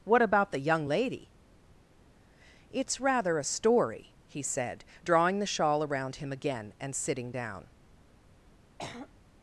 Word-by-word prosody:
What 235 +4 +6
about 205 -2 +4
the - - -3
young 160 +1 +1
lady?" 235 - -2 1.4
"It's 260 -1 -3
rather 240 - +2
a 145 - -3
story," 225 - +2
he - - -10
said, - - -3 0.2
drawing 175 +3 +4
the 205 - -1
shawl 155 -2 +2
around 135 -3 -4
him 140 -3 -9
again 130 -7 -6
and 135 -1 -7
sitting 125 -6 -3
down. 120 -6 -9
155 Hz, 125 wpm, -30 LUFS, 135-205 Hz, 1.4 s, What